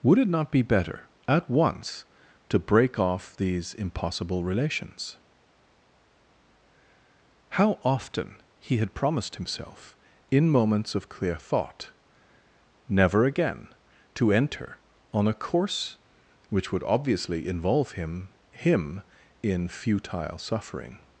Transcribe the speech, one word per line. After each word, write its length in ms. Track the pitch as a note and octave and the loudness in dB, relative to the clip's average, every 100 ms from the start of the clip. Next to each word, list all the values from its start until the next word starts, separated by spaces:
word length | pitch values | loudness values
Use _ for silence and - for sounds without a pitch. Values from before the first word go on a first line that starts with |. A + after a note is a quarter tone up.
Would 140 | A#2+ G#3 | 6 6
it 120 | A#3 | 4
not 220 | E3 D3+ | 0 2
be 120 | C3+ | 0
better 440 | A#2+ G#2 E2 - - _ - | 4 2 2 -8 -16 _ 0
at 200 | D#3 - | 0 2
once 580 | B2+ E3 - - - - _ - _ _ | 2 2 0 -12 -14 -18 _ -20 _ _
to 80 | F#2 | 0
break 400 | - G#2+ B2+ - | 4 4 4 2
off 380 | F#2 F#2 - - | 0 -2 -8 -4
these 380 | F#2+ F2+ E2+ | -2 -2 -6
impossible 680 | - F#2+ - E2+ - F2 F2+ | -6 -6 -4 -6 -4 -4 -2
relations? 760 | F2 G2 D3+ - - - - - _ _ _ _ _ _ _ _ _ _ _ _ _ _ _ _ _ _ _ _ _ _ _ | -2 -2 -2 -4 -8 -14 -14 -16 _ _ _ _ _ _ _ _ _ _ _ _ _ _ _ _ _ _ _ _ _ _ _
How 300 | - G#3+ - | 2 2 2
often 580 | B2+ C3+ - - G1+ - _ _ | 0 -2 -4 -8 -8 -14 _ _
he 200 | - A#2+ | -2 0
had 180 | G#2+ | 0
promised 400 | - C#3 D3+ - | -2 -2 -2 -6
himself, 640 | - F2+ - - - - _ _ _ _ | -10 -10 -8 -12 -18 -20 _ _ _ _
in 180 | C3+ D#3+ | 4 6
moments 460 | C3+ A2 G#2+ G#2+ | 4 4 2 0
of 140 | G2+ - | -6 -6
clear 260 | - F#2 | -4 -4
thought, 560 | E2 - C3 D2 - - _ _ _ _ _ _ _ _ _ - | -4 -2 -4 -4 -12 -20 _ _ _ _ _ _ _ _ _ -2
never 380 | F#2+ F#2 G2+ | 4 6 6
again 420 | C3 C#3 D#3 A1+ - _ _ _ _ | 4 2 -2 -4 -16 _ _ _ _
to 160 | - A2+ | 0 4
enter 500 | G#2 C#3+ - - - _ _ _ | 4 2 -4 -12 -16 _ _ _
on 140 | G#2+ G#2 | 0 0
a 80 | |
course 640 | A2 - E3+ G3 - - - _ _ _ _ _ | 0 -2 -2 -2 -6 -8 -14 _ _ _ _ _
which 220 | G2+ - | -2 -2
would 120 | F#2 | -4
obviously 640 | - A2+ C#3+ F#2 - E2+ F2 | 0 0 2 -2 -2 -6 -4
involve 440 | F2+ F2 C3+ C3 | -2 0 0 -2
him 420 | - D#2+ F2 F#2+ _ _ | -6 -8 -8 -12 _ _
him 540 | - - C3+ D2 F#2 - _ _ _ | -4 0 0 -2 -10 -16 _ _ _
in 240 | G#2+ F#2 F2 | -2 -2 -2
futile 720 | - A#2 G2+ - F2+ D#2 E2+ | -4 -2 -2 -2 -8 -8 -10
suffering. 640 | - A2 - C#2 A#1 - _ _ | -6 -6 -6 -12 -12 -18 _ _